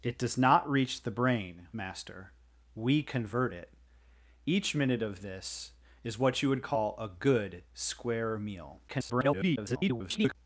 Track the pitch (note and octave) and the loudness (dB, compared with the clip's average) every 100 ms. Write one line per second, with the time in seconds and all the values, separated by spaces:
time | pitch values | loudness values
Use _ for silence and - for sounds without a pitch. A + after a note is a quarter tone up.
0 | A#2+ - B2 - B2+ E3 D3 C#3 C3 - | -4 -2 -2 4 6 6 6 2 2 -2
1 | B2 G#2+ B2 A#2+ F#2 F2 F2 A2 F#2+ - | -6 0 2 2 -2 -12 -12 -8 -8 -8
2 | - F#2+ F#2+ - _ _ _ A2 A#2 D3 | -14 -14 -18 -20 _ _ _ -2 2 2
3 | D3 C3 G#2+ A#2+ B2+ F2 E2 - _ - | 2 -4 -2 0 0 -4 -14 -20 _ -20
4 | - - - _ - F#3+ - D3 C3+ A#2+ | -20 -20 -20 _ 0 0 0 0 2 2
5 | A2 F#2 G2 F#2+ - - - - - - | -2 -6 -10 -10 -10 -12 -14 -18 -20 -10
6 | A#2+ G#2+ C3 B2+ C#3 C3+ - A2 G#2+ - | -8 2 2 2 0 0 0 -2 -2 -4
7 | A2 F2+ C3+ A#2+ G2 F2 - - - - | -10 0 4 4 2 -10 -16 -10 -8 -6
8 | A#2+ A2+ A2+ A2 G#2 F#2 C#2+ - - C3+ | -4 -2 -2 -2 -4 -8 -12 -18 -6 -4
9 | - A#2+ C3+ F#3 F#3 C#3 G#2 B2+ F#3+ A#2 | 0 2 4 4 2 0 -2 0 0 0
10 | F#2 - G#3+ - | -4 2 2 2